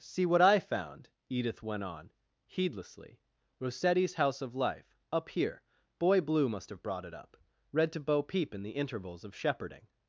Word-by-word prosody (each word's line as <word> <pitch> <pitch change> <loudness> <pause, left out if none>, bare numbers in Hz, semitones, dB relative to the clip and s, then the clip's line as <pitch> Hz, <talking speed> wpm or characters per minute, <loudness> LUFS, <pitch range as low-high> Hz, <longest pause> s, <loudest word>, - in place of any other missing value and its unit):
"See 185 - 0
what 175 0 +5
I 195 +3 +10
found," 80 - -6 0.2
Edith 125 -3 -2
went 105 -2 -4
on, 85 -5 -9 0.4
heedlessly. 175 - -5 0.4
"Rossetti's 180 +8 +2
House 140 0 +2
of 130 -2 -6
Life, 130 -1 -2 0.2
up - - 0
here. - - -1 0.4
Boy 190 +3 +6
Blue 155 -5 +2
must 105 -3 -7
have - - -11
brought - - -5
it - - -12
up - - -15 0.4
read 160 +2 +3
to 165 - -5
Bo 145 0 +2
Peep 165 - -2
in 100 - -7
the 105 +2 -7
intervals 110 -12 -5
of 100 -1 -12
shepherding. - - -3
135 Hz, 180 wpm, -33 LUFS, 105-170 Hz, 0.4 s, I